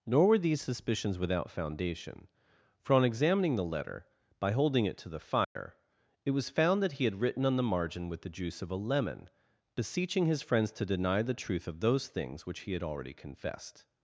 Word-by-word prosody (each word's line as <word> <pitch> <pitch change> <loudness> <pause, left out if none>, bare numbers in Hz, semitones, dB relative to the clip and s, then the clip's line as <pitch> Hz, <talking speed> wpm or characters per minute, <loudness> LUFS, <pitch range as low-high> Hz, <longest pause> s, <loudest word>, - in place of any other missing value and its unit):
Nor 140 +10 +6
were 220 +1 +7
these 160 -5 +1
suspicions 110 -7 -2
without 90 -1 -1
foundation; 85 +1 -5 0.5
for 135 - +3
on 130 -1 +8
examining 150 - +3
the 95 -4 0
letter, 80 -2 -6 0.3
by 100 0 0
holding 135 -3 +3
it 95 - -3
to - - -13
the - - -8
fire, - - -2 0.5
it - - 0
was 135 -2 0
found 180 +5 +4
that 190 -6 +1
he 135 - -1
had 105 -4 0
written 125 +2 0
on 130 -1 +3
the - - +3
margin 90 -5 -1
with 85 -1 -8
the 95 - -8
juice 85 0 -7
of 95 - -7
a 95 - -3
lemon, 120 +6 -2 0.5
beseeching 180 - 0
his 160 -3 +2
friends 115 -7 +2
to 105 -1 -4
deny 95 +1 +1
the 125 +3 -1
truth 90 -8 -4
of 80 -1 -8
those 130 +4 +3
things 75 - -7
which 90 - -7
he 100 - -7
had 90 -1 -3
already 70 -5 -6
confessed. 70 -1 -10
110 Hz, 205 wpm, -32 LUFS, 90-135 Hz, 0.5 s, on